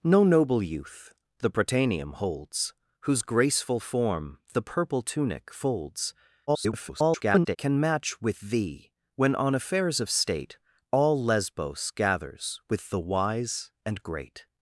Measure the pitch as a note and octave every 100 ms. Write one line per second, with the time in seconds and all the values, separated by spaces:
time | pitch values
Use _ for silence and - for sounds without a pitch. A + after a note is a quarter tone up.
0 | E3 G3 G3 E3 C#3+ A#2+ F2+ D#2 C#2 -
1 | - _ _ _ A2+ - G2+ B2+ C3 E2+
2 | D2 C#2+ G2 D2 D2 - - _ _ _
3 | - C3+ - A#2 C#3 - - A#2+ - B2
4 | A#2 E2+ D2+ D2 _ B2 - - E3+ C3
5 | - - C#3 D#2 - - C#3 A2 D2 -
6 | - - _ _ - D3 F3 - - -
7 | D#3 E3 G#2 C3+ E3+ - C#3+ C#3 D#3 D#3
8 | - - A#2 - G#2 A#2 F#2 C#2 _ _
9 | _ - C#3 C3+ C3+ C3+ - F#3+ F3+ D3
10 | A2+ - - D#2+ B1+ - _ _ _ C3
11 | D3 D3 A#2 A2 F#2 - D2 C#2+ - -
12 | G2+ F2+ C#2+ - - - _ G#2+ - G2
13 | E2 F#2+ G2 A2+ A#2+ - - _ G#2+ G#2
14 | - D#2+ C2+ - _ _